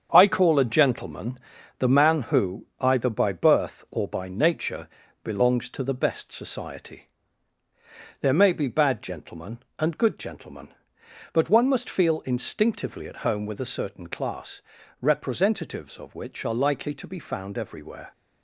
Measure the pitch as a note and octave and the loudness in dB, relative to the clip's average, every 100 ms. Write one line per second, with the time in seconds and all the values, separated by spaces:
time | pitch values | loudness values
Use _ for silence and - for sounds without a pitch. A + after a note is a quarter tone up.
0 | _ E3+ G3+ - F3+ D3 B2 D3+ C#3 A2+ | _ 8 8 6 4 4 4 4 4 2
1 | E2+ D2+ G#2 B2+ - - - _ B2 C#3 | -6 -6 -8 -8 -16 -20 -20 _ 2 6
2 | D3+ D#3+ - C#3+ F#2+ G2+ - _ C3 C3 | 4 2 0 0 0 -4 -12 _ 0 2
3 | A#2+ A2+ G#2+ F2+ D#3+ C3 F2 - - B2 | 0 0 -2 2 4 4 0 -10 -8 -6
4 | G2+ G2 F#2 F#2 D#3+ D3+ - E2 D#2+ _ | -4 -4 -6 0 0 0 -8 -8 -12 _
5 | _ _ - G#2 B2 B2 - - B2+ C3 | _ _ -8 2 2 2 -4 -6 -4 -2
6 | D3 - - - A2 - E2 C#2 - C#2+ | -2 -4 -14 -12 -10 -8 -8 -10 -14 -18
7 | _ _ _ _ _ _ _ _ _ - | _ _ _ _ _ _ _ _ _ -20
8 | - _ C#3 D3 G3 F3 C#3 D#3 C#3+ A#2 | -20 _ 0 4 4 4 -2 2 2 2
9 | - E2+ - E2 F2 B2 _ - D#3+ - | -4 -10 -10 -12 -10 -12 _ -4 -4 0
10 | A#3 - - D2+ - C#2+ C#2+ _ _ _ | -2 0 -12 -12 -14 -16 -18 _ _ _
11 | - - - E3 D#3 G#3+ C4 C4+ - - | -20 -20 -2 -2 4 4 4 0 -2 2
12 | E3+ D#3 - B2 - - A3+ - A#2+ F#2 | 2 2 -2 -2 -2 0 0 0 -8 -8
13 | D#2 - B2+ G#2 G#2 G#2 B2 - G#2 - | -10 -4 -2 -2 -4 -6 -6 -4 -6 -8
14 | E2+ - C3 C#2+ - - _ - - _ | -12 -4 -4 -4 -12 -18 _ -20 -20 _
15 | C3+ C#3+ - A#2 G3 A3 C3+ F#2+ C#2 - | 0 0 -2 0 0 0 -6 -8 -10 -14
16 | C#2 D#2+ A#2 - B2 A#2 C#3 C#3 D3 D3 | -12 -10 -10 -6 -4 0 0 0 -6 -8
17 | E3 F#3 - G#2 F#2+ A2 G#2+ E2 D2+ D2+ | -10 -12 -8 -8 -6 -6 -6 -10 -12 -14
18 | D#2 _ _ _ | -16 _ _ _